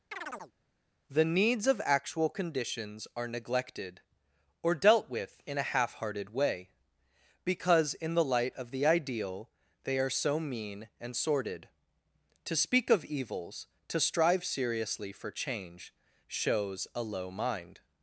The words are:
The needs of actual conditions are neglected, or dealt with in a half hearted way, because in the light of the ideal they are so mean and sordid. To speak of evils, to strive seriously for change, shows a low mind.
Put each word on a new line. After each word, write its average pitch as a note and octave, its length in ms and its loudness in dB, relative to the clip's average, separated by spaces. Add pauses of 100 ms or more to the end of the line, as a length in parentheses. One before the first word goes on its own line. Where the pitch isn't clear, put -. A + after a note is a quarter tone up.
(1080)
The D3 160 4
needs G#3 420 2
of B3+ 180 2
actual D3 440 2
conditions A#2+ 840 -6
are A#2+ 120 -4
neglected, A#2 720 -4 (640)
or E3+ 100 4
dealt G3 340 6
with A2 380 -4
in C#3+ 140 -2
a - 20 0
half B2+ 340 2
hearted G2+ 360 -6
way, A2 380 0 (720)
because E3+ 500 2
in E3 220 -4
the E3 80 4
light B2+ 320 2
of A#2+ 160 -8
the C3+ 160 2
ideal A#2+ 640 0 (320)
they C3+ 160 -2
are C3 100 0
so D3+ 300 0
mean A2 500 -6 (100)
and A#2+ 160 -8
sordid. G#2+ 540 0 (760)
To E3+ 100 -4
speak - 340 0
of F3 160 4
evils, G#2+ 600 -6 (200)
to D#3+ 120 -2
strive F3 440 2
seriously A2+ 680 -4
for - 180 -10
change, F#2+ 640 -8 (320)
shows G2+ 720 -2
a A#2+ 60 -2
low F#2+ 280 -4
mind. F#2+ 520 -6 (200)